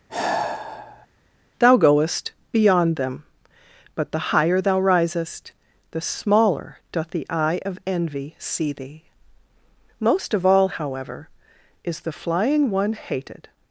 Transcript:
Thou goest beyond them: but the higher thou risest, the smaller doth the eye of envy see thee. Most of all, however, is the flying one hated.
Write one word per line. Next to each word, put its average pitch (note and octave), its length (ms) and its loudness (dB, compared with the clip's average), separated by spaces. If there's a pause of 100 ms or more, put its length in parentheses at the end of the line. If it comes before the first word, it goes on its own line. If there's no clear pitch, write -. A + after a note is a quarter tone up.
(1600)
Thou B3 160 8
goest D3+ 560 2 (200)
beyond F3+ 440 4
them: C3 260 -6 (720)
but - 160 -4
the - 240 -4
higher F3 260 2
thou F#3+ 200 0
risest, F3 720 0 (400)
the D#3+ 80 -4
smaller G3+ 800 0 (100)
doth E3 200 -4
the D#3 200 -6
eye D#3+ 340 0
of F#3 220 -6
envy D#3+ 520 -4
see - 340 -4
thee. C#3+ 320 -12 (960)
Most B3 320 0
of F#3 140 0
all, F#3+ 240 6
however, C#3 580 -8 (560)
is E3+ 160 -6
the D#3 140 -6
flying A#3+ 560 0
one G3+ 240 0
hated. - 560 -8 (200)